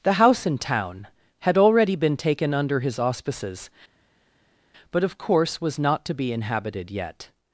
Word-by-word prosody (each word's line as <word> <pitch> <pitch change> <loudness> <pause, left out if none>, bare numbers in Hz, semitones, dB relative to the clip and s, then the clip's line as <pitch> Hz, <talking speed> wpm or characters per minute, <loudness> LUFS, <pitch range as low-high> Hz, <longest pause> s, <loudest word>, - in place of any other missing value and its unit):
The 195 - +3
house 230 +3 +6
in 160 -7 0
town 100 -4 -4 0.3
had 180 +1 +2
already 215 0 +6
been 155 -5 0
taken 150 -1 -1
under 140 -1 0
his 130 -3 -4
auspices, 120 -5 -5 1.2
but 175 +2 0
of 190 - -2
course 165 +1 0
was 155 -3 -3
not 145 +1 0
to 170 - -4
be 130 -5 -4
inhabited 110 -5 -5
yet. 100 -1 -9
145 Hz, 160 wpm, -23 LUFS, 115-175 Hz, 1.2 s, house